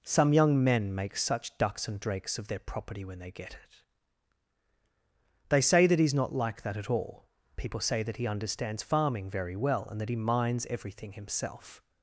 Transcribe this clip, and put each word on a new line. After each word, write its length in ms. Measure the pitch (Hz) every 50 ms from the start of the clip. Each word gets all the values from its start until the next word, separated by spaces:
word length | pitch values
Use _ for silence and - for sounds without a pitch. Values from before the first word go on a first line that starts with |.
| _
"Some 300 | - - - 147 147 147
young 300 | 156 156 151 143 135 131
men 320 | 131 123 113 104 98 95
make 200 | 95 98 98 -
such 420 | - - - 127 117 - - _
ducks 300 | _ 110 101 - - -
and 120 | - 107 101
drakes 400 | - 110 98 95 - - - -
of 80 | 104
their 120 | - 107 95
property 460 | - - - 110 - - 101 101 98
when 140 | 92 92 90
they 120 | 90 90
get 220 | - - 90 - -
it." 300 | - - _ - - _ _ _ _ _ _ _ _ _ _ _ _ _ _ _ _ _ _ _ _ _ _ _ _ _ _ _ _ _ _ _ _ _ -
"They 120 | 147 139
say 260 | 135 - 190 175 180
that 120 | 175 175 156
he's 140 | 160 147 135
not 200 | 139 131 - -
like 300 | 135 117 113 107 - -
that 140 | 107 98
at 120 | 107 101 -
all. 380 | 123 107 - - - - _ _ _ _ _ _ _
People 240 | - - 117 - 107
say 220 | - - 131 113 110
that 140 | 113 107
he 80 | - 120
understands 560 | 110 104 104 107 104 - - 123 107 107 110
farming 500 | - - 156 151 156 147 123 104 95 98
very 280 | 98 95 92 87 92
well 280 | 98 120 143 131 104 104 -
and 120 | - 107
that 80 | 110 107
he 60 | 120
minds 500 | 113 110 113 117 123 120 120 120 120 -
everything 460 | - 120 117 - 101 - - - 104
himself." 680 | 98 107 101 101 - - - 95 - - - - - - _ _ _ _